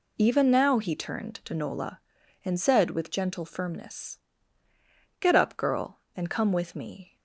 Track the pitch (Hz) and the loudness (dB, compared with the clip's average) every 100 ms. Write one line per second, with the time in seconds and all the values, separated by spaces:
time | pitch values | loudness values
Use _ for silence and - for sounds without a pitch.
0 | _ - 220 262 269 254 285 247 202 156 | _ 2 4 6 6 6 4 2 0 -4
1 | - - - - - 165 147 123 - - | -6 -6 -8 -10 -6 -4 -4 -4 -6 -8
2 | _ _ _ _ 185 180 - 254 175 165 | _ _ _ _ -2 0 4 4 4 0
3 | 160 - 185 185 160 - 180 160 - - | -4 -4 -4 -4 -8 -6 -6 -6 -10 -16
4 | - - _ _ _ _ _ _ _ _ | -16 -18 _ _ _ _ _ _ _ _
5 | _ _ 359 247 156 - 143 135 - _ | _ _ 4 4 2 -2 -4 -2 -6 _
6 | _ - 175 - 214 180 175 156 117 92 | _ -8 -4 -2 0 0 -4 -10 -12 -14
7 | 180 _ | -20 _